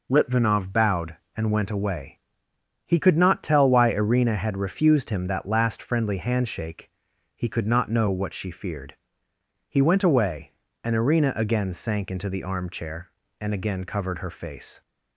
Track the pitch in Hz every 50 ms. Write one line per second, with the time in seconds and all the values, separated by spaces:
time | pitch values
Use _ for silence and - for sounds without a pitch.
0 | _ - 127 143 - - 123 123 117 110 104 104 92 95 98 113 113 104 95 87
1 | 85 80 82 _ _ _ _ - 110 110 107 107 101 92 110 101 101 101 90 76
2 | 67 71 - _ _ _ _ _ _ _ _ _ _ _ _ _ _ _ 175 165
3 | - 185 156 160 180 185 - - - - 156 147 139 131 127 123 120 120 78 101
4 | 107 104 120 127 123 120 107 92 92 110 98 95 98 95 - - 156 156 156 143
5 | - - 107 92 90 92 95 - - 95 107 113 117 113 - - - - 123 120
6 | 113 104 101 90 85 120 123 127 127 113 - - 80 82 82 - - _ _ _
7 | _ _ _ _ _ _ _ _ - 113 - 120 101 107 120 123 - - 110 117
8 | 110 101 95 92 95 85 - - - 92 85 - - 92 80 71 69 67 - _
9 | _ _ _ _ _ _ _ _ _ _ _ _ _ _ _ 139 135 156 185 190
10 | - 175 143 123 107 92 80 73 78 _ _ _ _ _ _ _ - 117 113 113
11 | 117 135 160 165 151 139 - - 113 104 113 107 101 95 87 - - 113 107 104
12 | 95 - 95 90 98 101 92 95 67 90 95 92 90 87 - - 85 78 78 85
13 | 85 _ _ _ _ _ _ _ 107 104 104 95 92 107 98 92 90 - - 104
14 | 90 92 90 85 - 87 - - - 78 71 65 - - - - _ _ _ _
15 | _ _ _